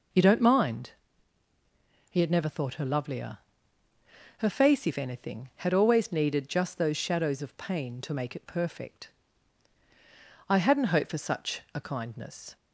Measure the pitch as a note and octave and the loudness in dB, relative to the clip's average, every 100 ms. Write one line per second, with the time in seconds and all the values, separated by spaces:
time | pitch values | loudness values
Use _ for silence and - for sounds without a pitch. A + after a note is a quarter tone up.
0 | _ F#3 F#3 G#3+ A3+ C4 D3 A#2 B2+ - | _ 6 6 6 6 4 2 -4 -10 -18
1 | _ _ _ _ _ _ _ _ _ _ | _ _ _ _ _ _ _ _ _ _
2 | _ F3+ E3 F3 D3+ - C#3 - C3+ D3 | _ 0 2 0 0 -4 -6 -4 -2 -2
3 | C#3 B2+ A#2 A2 _ _ _ _ _ _ | -2 -8 -8 -12 _ _ _ _ _ _
4 | _ - - _ G#3+ - C#4 C#4+ E3 C#3+ | _ -20 -20 _ -4 4 4 4 0 -4
5 | C3 A#2+ C3+ A2+ C3 _ F3+ F#3 A3 A#3 | -6 -8 -10 -12 -14 _ 0 2 4 4
6 | - E3 D3+ C#3+ C3+ F3+ F3+ - D#3 D3+ | 2 0 0 0 -2 -2 -2 -2 -2 -2
7 | - E3+ D#3+ C3+ C#3+ - - F3+ B2+ B2 | -2 -2 -2 -4 -8 -12 -6 -6 -6 -10
8 | - C#3 B2 - - F3 E3+ - - _ | -6 -6 -6 -10 -8 -4 -4 -6 -14 _
9 | - _ _ _ _ _ _ _ _ _ | -20 _ _ _ _ _ _ _ _ _
10 | - - - - - G3 F3+ C#4+ A#3 D#3+ | -20 -20 -20 -20 0 2 4 2 4 2
11 | - D#3 - C#3+ - - - C#3+ - C3+ | 2 -6 -4 -6 -4 -10 -10 -12 -6 -6
12 | A#2+ A2+ A#2+ - - - _ | -6 -10 -14 -14 -20 -20 _